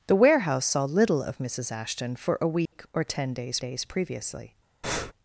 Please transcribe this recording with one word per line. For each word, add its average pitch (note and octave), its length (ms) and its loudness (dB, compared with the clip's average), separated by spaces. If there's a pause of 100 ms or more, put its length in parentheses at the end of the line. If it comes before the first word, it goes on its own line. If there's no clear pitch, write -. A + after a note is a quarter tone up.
The F#3+ 80 6
warehouse G3 500 6
saw C#3 200 2
little E3+ 360 4
of - 180 -6
Missus B2+ 320 -6
Ashton A#2+ 440 -6
for - 260 -2
a E3 60 2
week E3 340 -2 (120)
or D#3+ 100 0
ten C3+ 300 -4
days B2 260 -6
days B2+ 260 -6
previously. B2 720 -6 (720)